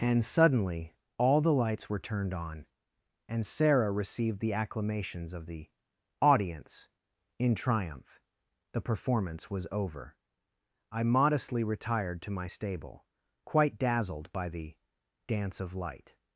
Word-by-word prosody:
And 120 -1 +4
suddenly 95 - +4 0.3
all 135 +5 +6
the 160 0 +5
lights 115 -5 +1
were 105 -1 -2
turned 100 -4 -3
on, 80 -3 -7 0.6
and 115 -1 -1
Sarah 140 -6 +5
received 105 +1 -1
the 110 +1 0
acclamations 105 -5 -3
of 85 -2 -9
the 80 -1 -11 0.5
Audience 100 - +3 0.5
in 125 -1 +3
triumph! 100 - -2 0.5
The - - -1
performance 105 -7 -2
was 95 -1 -4
over. 90 -10 -5 0.7
I 115 +1 -2
modestly 130 -1 +3
retired 110 -5 -2
to 105 - -7
my 90 -3 -4
stable, 95 -2 -7 0.4
quite 150 -1 +3
dazzled 110 - -1
by 90 -2 -3
the 80 -2 -10 0.5
"Dance 100 -4 -2
of 95 -1 -7
Light. 85 -7 -8
105 Hz, 130 wpm, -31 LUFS, 90-120 Hz, 0.7 s, all